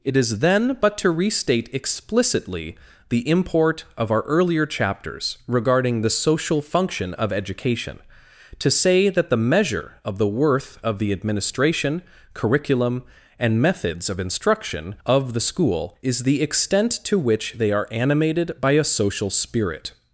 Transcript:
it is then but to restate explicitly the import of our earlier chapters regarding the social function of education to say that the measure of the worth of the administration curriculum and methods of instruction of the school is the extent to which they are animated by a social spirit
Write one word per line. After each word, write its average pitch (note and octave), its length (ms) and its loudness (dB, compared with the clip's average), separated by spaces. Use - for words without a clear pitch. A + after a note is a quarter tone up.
it C3+ 140 0
is A#2 220 0
then G#3+ 420 2
but G#3 180 2
to F#3 120 2
restate D#3+ 600 0
explicitly A2 1000 -2
the A#2+ 200 0
import D#3+ 560 2
of A2+ 120 -2
our A2 140 2
earlier E3 420 2
chapters - 720 -6
regarding B2 540 2
the A2 80 2
social D#3 520 0
function F#2+ 540 -2
of G#2+ 160 -2
education G2+ 680 -4
to C#3 120 2
say F#3 380 4
that F3+ 200 0
the A#2+ 80 2
measure B2 680 0
of G2+ 140 -6
the G#2+ 100 2
worth C3 560 0
of A2 160 -2
the G#2 120 0
administration B2+ 920 -2
curriculum B2+ 680 0
and A2+ 220 2
methods F#2 480 0
of F#2 100 -4
instruction F#2 760 -4
of C3 280 2
the A#2 60 -2
school F2 640 -2
is A#2+ 220 -2
the C#3 180 2
extent G3 500 0
to - 260 -2
which A2+ 360 0
they A2+ 180 0
are G2+ 200 0
animated D#3 680 0
by C3+ 120 2
a D3+ 120 4
social G2+ 460 -2
spirit - 640 -4